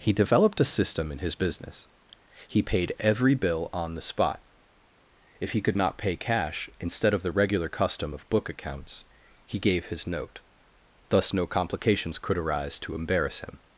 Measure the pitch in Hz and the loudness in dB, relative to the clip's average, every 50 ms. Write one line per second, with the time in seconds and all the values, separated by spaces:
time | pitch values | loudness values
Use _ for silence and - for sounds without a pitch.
0 | - 110 98 - 101 - 120 143 208 214 - - 139 - - - 95 - - - | 2 2 4 4 4 4 6 6 6 4 4 2 2 4 4 2 2 2 0 -2
1 | 78 78 71 69 90 82 76 - 92 87 78 - - - - - - _ _ _ | -2 -4 -4 -4 -4 -4 -2 0 -2 -2 -2 -4 -10 -14 -14 -16 -16 _ _ _
2 | _ _ - _ _ _ _ - - _ - 107 98 - - 95 87 - - - | _ _ -20 _ _ _ _ -20 -20 _ 0 0 2 2 0 0 0 0 -4 0
3 | - 110 107 107 127 131 139 127 - 87 82 80 82 - - 90 85 82 82 80 | 0 0 2 4 4 4 4 4 2 0 0 -2 -4 -4 -4 -4 -4 -4 -6 -4
4 | - - - - 92 73 - - _ _ _ _ _ _ _ _ _ _ _ _ | -4 -4 0 2 0 0 0 -6 _ _ _ _ _ _ _ _ _ _ _ _
5 | _ _ _ _ _ _ _ - - - - 110 98 - 98 101 95 85 - - | _ _ _ _ _ _ _ -8 -8 -2 -2 0 0 2 2 2 0 0 0 -2
6 | - 101 87 - - - 117 110 87 76 76 - - - - - - 85 - - | -2 -2 -2 -2 -2 0 0 0 0 -2 -4 -8 -10 -12 -10 -8 -6 -4 -2 2
7 | - 107 101 92 90 90 78 98 101 98 101 92 82 - - - 98 92 - - | 2 2 2 2 0 0 2 2 2 4 2 0 0 -4 0 0 0 0 0 -2
8 | 85 78 73 76 - _ 110 107 - - 78 - - 73 69 69 78 - - - | -4 -6 -6 -10 -4 _ 0 0 0 -2 -12 -8 -8 -8 -8 -8 -10 -12 -12 -14
9 | - _ _ _ _ _ _ _ _ - - 101 - 104 90 87 - - - 82 | -14 _ _ _ _ _ _ _ _ -8 -6 0 2 2 2 2 0 -4 -6 -6
10 | - 92 85 78 65 - _ - _ _ _ _ _ _ _ _ _ _ _ _ | -4 -4 -4 -4 -6 -8 _ -20 _ _ _ _ _ _ _ _ _ _ _ _
11 | _ _ - 98 - - - 92 87 - - 95 87 82 - - - 117 104 - | _ _ 2 4 4 4 0 0 0 0 0 -2 0 0 -4 0 2 2 2 2
12 | - 85 80 - - - 95 87 80 78 76 71 71 71 - - - - 80 80 | 0 -4 -6 -6 -4 -2 -2 -2 0 -2 -2 -2 -2 -4 -6 -6 -6 -6 -6 -6
13 | 82 78 95 87 76 69 - - - - - - _ _ _ | -2 0 0 0 2 0 -2 -4 -6 -10 -16 -20 _ _ _